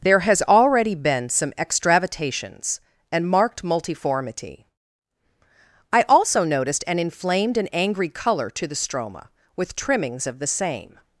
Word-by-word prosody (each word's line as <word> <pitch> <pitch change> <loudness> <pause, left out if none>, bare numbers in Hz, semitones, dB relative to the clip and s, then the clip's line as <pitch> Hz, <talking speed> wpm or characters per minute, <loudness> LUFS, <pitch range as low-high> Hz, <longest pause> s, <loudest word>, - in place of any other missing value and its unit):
There 195 +1 +6
has 200 0 +3
already 230 -1 +5
been 135 -6 -1
some 145 +2 +1
extravatations 165 -3 0 0.3
and 170 +2 -1
marked 205 +6 +2
multiformity. 155 - -5 1.3
I - - +6
also 410 - +5
noticed 145 -3 -1
an 175 0 -1
inflamed 180 +7 -1
and 215 -5 -1
angry 190 +1 -1
color 225 +7 -2
to 175 - -6
the 150 -3 -10
stroma 140 - -5 0.3
with 185 -1 -6
trimmings 135 - -2
of 130 -1 -8
the 145 - -6
same. 165 - -3
175 Hz, 135 wpm, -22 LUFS, 145-195 Hz, 1.3 s, There